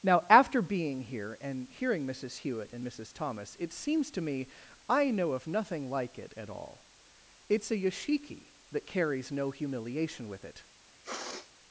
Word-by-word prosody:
Now, 180 Hz, -3 st, +6 dB
after 250 Hz, +2 st, +11 dB
being 160 Hz, -8 st, -2 dB
here 110 Hz, -3 st, -8 dB
and 130 Hz, -2 st, -6 dB
hearing 230 Hz, -, -1 dB
Missus 130 Hz, -1 st, -7 dB
Hewitt 115 Hz, -7 st, -5 dB
and 120 Hz, +1 st, -8 dB
Missus 110 Hz, -3 st, -9 dB
Thomas, 110 Hz, -10 st, -6 dB
it 170 Hz, -1 st, -5 dB
seems 300 Hz, -, 0 dB
to 185 Hz, -, -3 dB
me 135 Hz, -4 st, -3 dB, 0.4 s
I 275 Hz, +2 st, +5 dB
know 185 Hz, -8 st, +1 dB
of 130 Hz, +4 st, -4 dB
nothing 165 Hz, -8 st, -2 dB
like 130 Hz, -3 st, -3 dB
it -, -, -12 dB
at -, -, -10 dB
all. -, -, -13 dB, 0.6 s
It's 210 Hz, +1 st, +2 dB
a 220 Hz, -, +2 dB
yashiki 290 Hz, +10 st, -2 dB, 0.2 s
that 435 Hz, -, -4 dB
carries 150 Hz, -7 st, -1 dB
no 140 Hz, -1 st, -1 dB
humiliation 135 Hz, -1 st, -4 dB
with 95 Hz, -1 st, -11 dB
it. -, -, -15 dB
145 Hz, 165 wpm, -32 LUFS, 130-200 Hz, 0.6 s, after